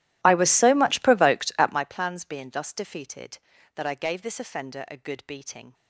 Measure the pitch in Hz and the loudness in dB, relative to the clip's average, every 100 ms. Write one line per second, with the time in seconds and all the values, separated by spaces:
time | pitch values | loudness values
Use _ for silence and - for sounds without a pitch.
0 | _ _ 185 180 180 - 240 277 - - | _ _ 2 4 4 4 4 4 2 2
1 | - 226 151 127 - - 151 147 143 - | 2 6 4 4 -4 0 0 0 -6 -6
2 | 180 180 - 143 131 139 151 - 196 165 | -6 -8 -12 -14 -8 -10 -10 -12 -10 -12
3 | 135 - - - _ _ _ - 147 143 | -14 -16 -16 -18 _ _ _ -8 -6 -4
4 | 160 180 226 - 240 156 135 135 - 135 | -4 -6 -8 -10 -10 -10 -10 -12 -14 -12
5 | - 135 - 143 - 123 120 127 | -10 -12 -12 -16 -14 -18 -20 _